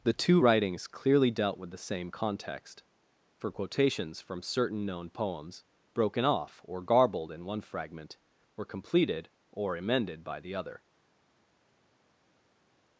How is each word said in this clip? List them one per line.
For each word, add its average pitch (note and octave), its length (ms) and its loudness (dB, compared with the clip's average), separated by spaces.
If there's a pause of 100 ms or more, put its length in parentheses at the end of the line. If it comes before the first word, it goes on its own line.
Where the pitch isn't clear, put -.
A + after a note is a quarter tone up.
The A#2 100 2
two F3+ 280 6
writings G#2+ 480 4
clearly C3+ 420 4
dealt G#2 300 0
with F2+ 140 -12
the - 120 -14
same F2+ 240 -4
context; - 760 -6 (520)
for G#2 140 -6
quotations G2 720 -2
from F2+ 220 -10
certain G#2+ 420 -2
known F2 260 -6
poems, F2+ 540 -8 (280)
broken A#2 320 2
off G#2 380 0
or F2+ 180 -8
garbled F#2 520 4
in E2 120 -12
one G#2 160 -4
fragment, D#2+ 560 -10 (380)
were G#2 100 -8
completed G2 640 0 (220)
or F#2+ 260 -2
emended F2+ 480 -2
by D2+ 160 -8
the F2 140 -12
other. E2+ 300 -8 (2250)